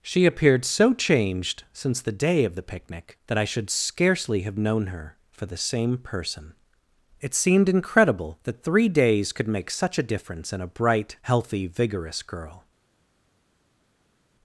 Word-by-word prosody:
She 180 0 +2
appeared 140 -7 +4
so 210 - +5
changed 100 - 0
since 130 -2 -4
the 115 - -4
day 145 - +2
of 95 -6 -3
the 95 - -9
picnic 90 -2 -15
that 120 - -2
I 105 - +2
should 105 -1 -5
scarcely 175 - +1
have 105 +1 -8
known 110 -1 -1
her 80 -4 -12 0.2
for - - -11
the - - -12
same 120 +2 -1
person; 90 -9 -8 0.7
it - - -9
seemed 190 +1 +5
incredible 175 - +3
that 120 0 -8
three 215 +7 +3
days 115 - +3
could - - -5
make 105 -5 -4
such 185 -2 -2
a - - +2
difference 95 - -7
in 100 -2 -7
a 90 - -8
bright, 110 +2 -1
healthy, 110 -6 -1
vigorous 90 -4 -4
girl. 80 -3 -14
110 Hz, 160 wpm, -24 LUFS, 90-145 Hz, 0.7 s, so